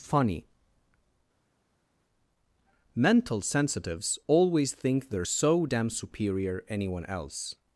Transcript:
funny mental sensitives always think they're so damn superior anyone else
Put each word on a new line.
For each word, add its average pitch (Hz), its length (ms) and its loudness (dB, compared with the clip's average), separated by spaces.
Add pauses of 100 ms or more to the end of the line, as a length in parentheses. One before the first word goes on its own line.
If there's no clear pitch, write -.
funny 120 440 0 (2500)
mental 143 480 4
sensitives - 840 -2
always 160 460 4
think 131 380 -2
they're 90 160 -2
so 156 440 0
damn 117 260 0
superior 95 760 -4
anyone 95 380 -4
else 82 480 -8 (220)